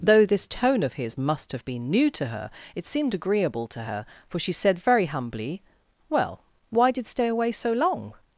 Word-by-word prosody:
Though 215 0 +7
this 205 -1 +5
tone 255 -1 +1
of - - -2
his 120 -5 -5
must 145 +2 -1
have 130 -1 -9
been 125 +1 -7
new 275 +8 +4
to - - -4
her, - - -9 0.2
it - - -7
seemed 290 -7 +1
agreeable 180 - -2
to 115 - -11
her, 105 -2 -7 0.2
for 175 - -5
she 180 +2 -1
said 190 +1 +5
very 225 -1 +3
humbly: 130 - -7 0.5
"Well, - - -1 0.3
why 245 +3 +4
did 255 -2 -4
stay 240 +2 +1
away 230 0 -1
so 235 +1 +3
long?" 325 +10 -2
195 Hz, 200 wpm, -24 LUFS, -, 0.5 s, Though